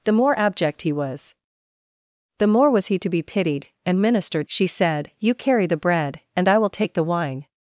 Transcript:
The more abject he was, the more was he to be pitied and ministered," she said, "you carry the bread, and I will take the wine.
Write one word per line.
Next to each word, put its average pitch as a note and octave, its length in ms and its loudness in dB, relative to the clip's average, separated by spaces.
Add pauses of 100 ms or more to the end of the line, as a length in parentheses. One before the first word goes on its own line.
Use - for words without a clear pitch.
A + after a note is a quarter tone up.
The G#3+ 80 0
more B3 260 2
abject F#3+ 440 -2
he D#3 100 -2
was, C#3+ 440 -6 (1040)
the G#3 80 4
more B3 220 4
was G#3+ 180 0
he F#3+ 100 0
to F3+ 120 -4
be E3+ 120 -2
pitied D#3 460 -4 (180)
and F#3+ 160 0
ministered," G3 460 0
she F#3 200 0
said, D#3+ 500 -2
"you A#3 160 0
carry A#3+ 320 0
the E3 120 0
bread, D#3+ 440 -2 (140)
and F3+ 120 2
I G3+ 120 4
will G#3 100 2
take - 240 -4
the E3 100 -2
wine. D#3 440 -4 (180)